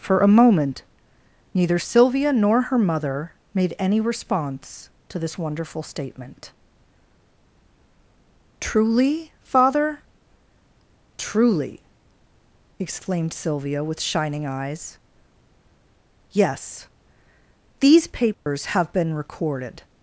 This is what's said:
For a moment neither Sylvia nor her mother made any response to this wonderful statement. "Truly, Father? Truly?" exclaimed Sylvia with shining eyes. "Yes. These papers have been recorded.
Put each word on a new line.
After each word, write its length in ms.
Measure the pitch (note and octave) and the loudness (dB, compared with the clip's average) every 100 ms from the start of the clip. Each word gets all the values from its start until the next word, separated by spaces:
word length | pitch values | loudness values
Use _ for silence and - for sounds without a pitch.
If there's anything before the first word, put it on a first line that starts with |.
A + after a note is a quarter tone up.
For 200 | - F#3+ | 0 2
a 60 | G3+ | 6
moment 540 | G#3+ A#3+ F3+ C#3+ - _ _ _ _ _ _ _ | 8 8 6 0 -6 _ _ _ _ _ _ _
neither 240 | F#3 F3 F3 | -2 0 0
Sylvia 560 | - A#3+ B3+ C4+ D4 | 2 4 4 4 0
nor 280 | C4 G#3 A#3 | 2 2 2
her 160 | B3 B3+ | 2 0
mother 540 | F#3+ D#3 D3 C3+ E3 _ _ | 2 0 -2 -4 -8 _ _
made 220 | G3 F3+ - | -2 -2 0
any 240 | F#3+ G#3+ | 0 0
response 880 | A3 A3+ - F#3 C#3+ C3+ - - - _ _ | 0 -6 -4 -2 -2 -8 -14 -20 -20 _ _
to 100 | F3 | -8
this 180 | D#3+ - | -6 -6
wonderful 460 | D#3 D3+ D#3+ D#3+ | -6 -6 -8 -10
statement. 720 | - - C3+ - B2+ - - _ _ _ _ _ _ _ _ _ _ _ _ _ _ _ _ _ _ _ _ _ | -10 -10 -10 -10 -16 -16 -20 _ _ _ _ _ _ _ _ _ _ _ _ _ _ _ _ _ _ _ _ _
"Truly, 720 | - G#3+ A3 A3+ C4 D#4 D#4+ _ | -2 0 2 2 2 -2 -8 _
Father? 600 | _ C4 C4 C#4+ D4+ D4 _ _ _ _ _ _ _ _ _ _ _ - | _ 2 4 2 -2 -4 _ _ _ _ _ _ _ _ _ _ _ -14
Truly?" 640 | - G#3 A#3+ F3 C3 - _ _ _ _ _ _ _ _ _ _ | -4 2 2 2 -4 -10 _ _ _ _ _ _ _ _ _ _
exclaimed 540 | F3 - - F3 D#3+ | -10 -8 -4 -2 -2
Sylvia 500 | - E3+ D3 C#3 C#3+ | -4 -4 -4 -4 -4
with 160 | D#3 D#3+ | -4 -6
shining 480 | - E3+ D#3 D3 D3 | -4 -2 -2 -4 -6
eyes. 500 | C3+ C3+ D3 - - _ _ _ _ _ _ _ _ _ _ _ _ _ | -6 -8 -10 -14 -20 _ _ _ _ _ _ _ _ _ _ _ _ _
"Yes. 560 | G3 F3 - - - - _ _ _ _ _ _ _ _ _ | 0 0 -2 -14 -18 -20 _ _ _ _ _ _ _ _ _
These 260 | C#4 E4 - | 6 6 4
papers 600 | - A#3 - - C#3+ - | -2 -2 -2 -6 -6 -2
have 260 | G3+ E3 | -2 0
been 220 | F#3+ E3 | 0 -2
recorded. 680 | D3+ - - D#3+ C3+ B2+ - _ _ | -4 -8 -6 -4 -4 -8 -14 _ _